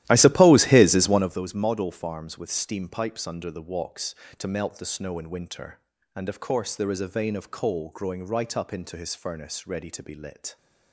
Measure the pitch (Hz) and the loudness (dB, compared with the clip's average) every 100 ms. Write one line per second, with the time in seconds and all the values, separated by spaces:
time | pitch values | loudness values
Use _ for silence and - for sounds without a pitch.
0 | - 120 139 - 180 135 - 131 92 92 | 4 6 6 10 10 10 8 8 8 6
1 | 90 101 92 95 92 101 107 110 92 - | 4 2 0 -4 -8 -4 -4 -2 -6 -6
2 | 85 80 80 - 85 - - 101 90 - | -10 -10 -14 -14 -10 -10 -8 -8 -8 -6
3 | 113 - - 85 85 80 82 90 - - | -8 -8 -10 -10 -10 -12 -8 -8 -8 -10
4 | - - - - 95 101 104 - 90 - | -14 -14 -20 -12 -6 -4 -6 -8 -12 -10
5 | 95 85 80 87 87 - - - _ _ | -8 -10 -10 -12 -10 -14 -16 -18 _ _
6 | _ - 92 - - 127 101 - 101 92 | _ -10 -10 -10 -4 -4 -4 -6 -4 -4
7 | 95 110 110 101 - - 117 87 78 - | -4 -4 -4 -6 -10 -6 -4 -4 -10 -10
8 | 95 90 92 113 117 117 - 98 87 85 | -8 -8 -6 -6 -4 -6 -6 -10 -10 -12
9 | 85 - 90 80 73 - - 87 82 - | -12 -10 -10 -10 -12 -14 -8 -10 -10 -16
10 | - 73 76 - - - _ _ _ | -16 -16 -16 -16 -18 -18 _ _ _